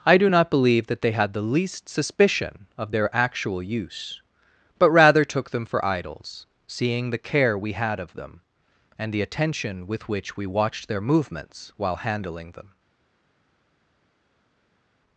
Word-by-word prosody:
I 170 +3 +9
do 200 0 +4
not 170 -2 +5
believe 125 -6 +4
that 120 0 -5
they 115 - +2
had 105 -3 0
the 105 +2 -4
least 175 +5 -2
suspicion 155 - +1
of 110 -1 -8
their 105 -1 0
actual 120 -5 -1
use, 100 0 -8 0.6
but - - +6
rather 155 -2 +9
took 135 -2 -5
them 120 -3 -5
for - - -3
idols, 95 -3 -6 0.2
seeing 120 - -3
the 120 - -5
care 130 -8 +2
we 105 +2 -6
had 110 -1 -3
of 90 -3 -10
them, - - -16 0.6
and 110 0 -6
the 105 -1 -1
attention 105 - -4
with 110 +2 -7
which 100 -4 -6
we 100 - -7
watched 105 +3 -2
their 105 -3 -3
movements 120 - -3
while - - -3
handling 85 -6 -7
them. 95 +2 -20
110 Hz, 155 wpm, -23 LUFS, 100-135 Hz, 0.6 s, I